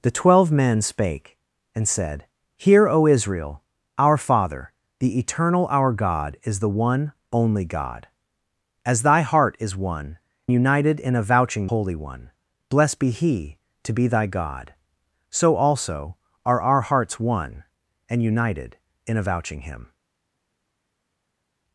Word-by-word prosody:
The 120 - +1
twelve 180 +5 +6
men 125 -7 +2
spake, 100 - -4 0.4
and 110 -1 -2
said: 75 -9 -2 0.3
"Hear, 200 +2 +7
O 160 -3 +3
Israel, 95 - 0 0.4
our 150 +2 +5
father, 115 - -1 0.2
the 125 0 -1
Eternal 170 +8 0
our 135 -2 +2
God 85 -10 -3
is 105 -3 -4
the 105 -1 -2
One 130 +6 -1 0.2
Only 110 -5 0
God. 65 -6 -9 0.8
As 120 -1 +1
thy 150 +3 +5
heart 155 0 +2
is 110 -4 -6
one 85 -5 -8 0.3
united 140 +5 +2
in 130 -2 -3
avouching 120 -3 +1
Holy 105 -6 -2
One, 65 -6 -15 0.4
blessed 150 +1 +2
be 130 -2 +1
He, 110 - -3 0.3
to - - -4
be 120 +2 +1
thy 110 -3 0
God, 80 -9 -8 0.6
so 165 -2 +3
also 95 - -2 0.3
are 125 0 +2
our 135 +2 +3
hearts 135 -5 -1
one 115 - -4 0.5
and 120 +1 -1
united 110 - -3 0.3
in 115 - -3
avouching 85 -7 -5
Him." 65 -6 -16
115 Hz, 130 wpm, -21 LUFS, 90-135 Hz, 0.8 s, Hear